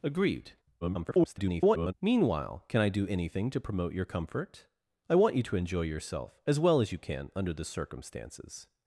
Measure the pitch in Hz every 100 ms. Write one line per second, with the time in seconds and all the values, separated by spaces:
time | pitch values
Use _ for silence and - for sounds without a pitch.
0 | 156 156 190 67 - - _ _ 87 90
1 | 82 185 165 - 98 87 190 226 - 92
2 | 190 247 143 80 55 - - 117 104 98
3 | 98 95 85 95 117 131 - 98 87 85
4 | 95 90 82 131 185 - _ _ _ _
5 | - 175 202 131 117 95 87 90 82 78
6 | - 78 60 _ - 147 170 156 107 87
7 | - 69 71 - 92 78 80 - - -
8 | - - 55 - - - - _